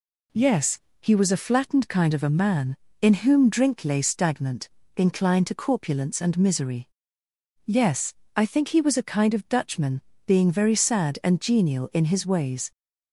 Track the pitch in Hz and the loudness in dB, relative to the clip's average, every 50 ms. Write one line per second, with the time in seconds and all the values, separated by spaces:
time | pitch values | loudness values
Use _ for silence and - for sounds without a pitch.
0 | _ _ _ _ _ _ _ 214 254 277 220 156 135 - - - _ _ _ _ | _ _ _ _ _ _ _ 0 2 2 2 2 0 -4 -6 -8 _ _ _ _
1 | - - 220 196 202 180 196 170 - - 233 262 269 _ - 277 240 _ - 185 | 2 2 4 4 4 2 0 -2 -2 0 0 0 0 _ 0 0 0 _ 0 0
2 | 170 156 156 143 151 147 151 165 190 208 185 147 135 131 135 _ - - _ _ | 2 2 2 0 0 0 0 0 0 0 0 -2 -2 -4 -6 _ -14 -20 _ _
3 | - 214 208 175 214 262 285 285 269 226 - 233 262 269 247 - - 147 143 143 | 2 2 2 4 4 2 4 4 4 4 2 2 0 0 0 -2 -4 -2 -2 0
4 | 139 - - - 185 165 143 - 139 135 127 110 - - _ - - _ _ - | -2 -4 -2 0 -2 -2 0 -2 -4 -6 -6 -8 -12 -16 _ -20 -20 _ _ 0
5 | 185 180 175 - 190 180 180 185 180 - - - - - 262 - - - 147 135 | 0 0 0 0 0 2 2 2 0 -2 -4 -6 -2 -2 -2 -2 -2 -4 -4 -4
6 | 135 151 - - 175 175 165 175 190 196 170 - 139 127 123 120 123 _ _ _ | -4 -6 -6 -4 -4 -2 0 2 0 0 0 -2 -4 -6 -6 -8 -10 _ _ _
7 | _ _ _ _ _ _ _ _ _ _ _ _ _ - 202 254 247 175 131 - | _ _ _ _ _ _ _ _ _ _ _ _ _ -2 0 0 2 0 0 -2
8 | - - - - - _ _ 214 214 - - 302 294 - - 330 294 302 247 262 | -6 -10 -12 -16 -20 _ _ -2 -2 0 0 -2 -2 0 0 0 2 2 -2 -2
9 | - - - 214 214 220 226 214 - _ 247 247 - - - - 147 135 131 131 | -6 -4 -2 0 0 2 0 -2 -4 _ -4 -4 -4 -4 -6 -4 -2 -2 -4 -6
10 | _ - - _ _ - 190 185 185 180 160 202 208 220 220 208 - - 240 208 | _ -14 -20 _ _ 2 2 4 4 2 2 2 0 0 0 0 0 0 0 0
11 | 165 147 139 - - 180 180 165 - - 240 226 185 151 135 127 127 - - 165 | -2 -2 -4 -2 0 0 0 0 0 0 2 2 2 2 0 -2 -6 -4 0 0
12 | 160 151 190 190 180 180 190 175 143 131 127 127 - - _ _ _ _ _ _ | 0 0 0 -2 -2 -2 -2 -2 -2 -4 -6 -6 -8 -12 _ _ _ _ _ _
13 | _ _ | _ _